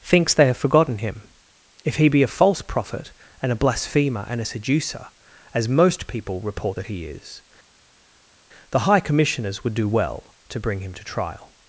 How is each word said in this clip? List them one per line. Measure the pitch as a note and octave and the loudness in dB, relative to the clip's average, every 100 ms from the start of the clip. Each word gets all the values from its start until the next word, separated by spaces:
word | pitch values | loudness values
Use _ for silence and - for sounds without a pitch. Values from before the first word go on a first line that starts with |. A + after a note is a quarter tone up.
Thinks | - F3 E3 | 4 4 4
they | - C3+ | 4 4
have | B2 | 4
forgotten | C#3 D3+ D#3 A2 | 4 4 4 -2
him. | G#2+ G#2+ - _ _ _ _ - | -6 -8 -16 _ _ _ _ -8
If | - - | -6 2
he | D3+ | 4
be | C#3+ | 4
a | C3 | 2
false | - F#3+ F#3 | 4 2 2
prophet | - B2 G2+ - - - - - | -4 -6 -6 -10 -12 -20 -20 -8
and | C3 | -4
a | A#2 | 2
blasphemer | C3+ A#2 - D3 C#3+ A2 G2+ | 0 0 -2 0 0 -2 -6
and | A#2+ | -6
a | |
seducer, | A2 A2 G#2+ D3+ - - - _ _ - - | -6 -6 0 0 -2 -10 -16 _ _ -20 -6
as | A#2+ A2+ | -2 0
most | C3+ F3+ - - | 4 4 2 -8
people | A#2 - F#2 | -8 -6 -6
report | G#2 - G#2 | -6 -4 -6
that | F2+ F#2 | -6 -8
he | F#2+ | -8
is, | D#2 D2 - - _ _ _ _ _ _ _ _ _ _ _ - - | -8 -12 -16 -20 _ _ _ _ _ _ _ _ _ _ _ -20 -4
the | - | 0
high | C3 G3+ | 4 2
commissioners | F3+ D3 D3+ - G#2 G2+ | 4 2 2 0 -6 -4
would | A#2 | -4
do | A2 G#2 | -2 0
well | A2 D#2+ A1+ - _ _ | 0 0 -6 -14 _ _
to | A#2+ | -6
bring | A2 G2 | -4 -6
him | F#2+ | -8
to | F2+ | -12
trial. | - - F2 D2+ - _ | -8 -6 -6 -8 -20 _